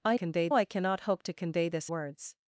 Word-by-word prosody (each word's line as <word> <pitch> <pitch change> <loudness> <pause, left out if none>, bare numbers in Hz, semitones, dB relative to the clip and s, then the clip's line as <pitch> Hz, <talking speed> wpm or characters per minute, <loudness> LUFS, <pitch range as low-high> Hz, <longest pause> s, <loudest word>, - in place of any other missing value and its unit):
I 225 +2 +5
convey 170 -6 +1
I 210 - +6
cannot 190 -1 0
hope 195 -3 0
to 180 - -5
convey 170 -1 0
this 165 -2 -4
words. 155 -3 -6
170 Hz, 210 wpm, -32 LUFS, 165-190 Hz, -, I